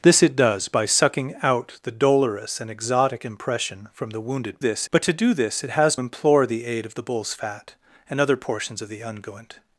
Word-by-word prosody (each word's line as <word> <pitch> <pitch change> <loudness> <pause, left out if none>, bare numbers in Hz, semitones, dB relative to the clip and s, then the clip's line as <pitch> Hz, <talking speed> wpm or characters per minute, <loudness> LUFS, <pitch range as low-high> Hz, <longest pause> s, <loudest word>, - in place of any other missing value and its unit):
This 175 0 +9
it 170 - +5
does 105 -8 +3
by 110 - 0
sucking 140 +4 +3
out 125 -3 +1
the 125 - -7
dolorous 135 -2 +1
and 115 -1 -10
exotic 125 +3 0
impression 110 -3 -5
from - - -9
the 110 0 -8
wounded 125 0 -7
this. 110 -1 -2
But 165 -1 +3
to 180 +1 +2
do 235 +9 +2
this 110 - -1
it 140 - -8
has 155 +1 +4
implore 135 +3 +3
the 115 0 -5
aid 115 -1 -5
of 110 - -13
the 120 - -9
bull's 115 -5 -4
fat, - - -9 0.4
and 140 0 -2
other 140 -2 +3
portions 110 0 -6
of 110 - -11
the 110 0 -12
unguent. 110 0 -13
120 Hz, 210 wpm, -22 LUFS, 110-140 Hz, 0.4 s, This